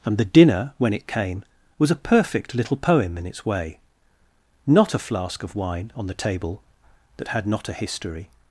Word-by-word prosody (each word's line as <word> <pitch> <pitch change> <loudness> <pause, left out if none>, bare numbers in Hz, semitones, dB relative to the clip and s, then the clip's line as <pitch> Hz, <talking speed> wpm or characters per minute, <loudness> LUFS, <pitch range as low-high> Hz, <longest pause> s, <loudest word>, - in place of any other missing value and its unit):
And 105 -2 -2
the 115 - +2
dinner 145 - +7
when 120 -6 +1
it 105 - -7
came 100 -3 -4 0.3
was 150 +2 +3
a 160 -5 -3
perfect 225 - +2
little 120 +3 -1
poem 125 - +2
in 85 - -9
its 90 - -12
way. 95 -7 -4 0.9
Not - - +6
a - - 0
flask 90 0 -6
of 95 -2 -10
wine 95 +2 -6
on 100 -4 -8
the 95 - -7
table 95 -1 -5 0.6
that - - -10
had 115 -3 -3
not 105 0 -3
a - - -6
history. 80 0 -8
105 Hz, 190 wpm, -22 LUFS, 90-120 Hz, 0.9 s, dinner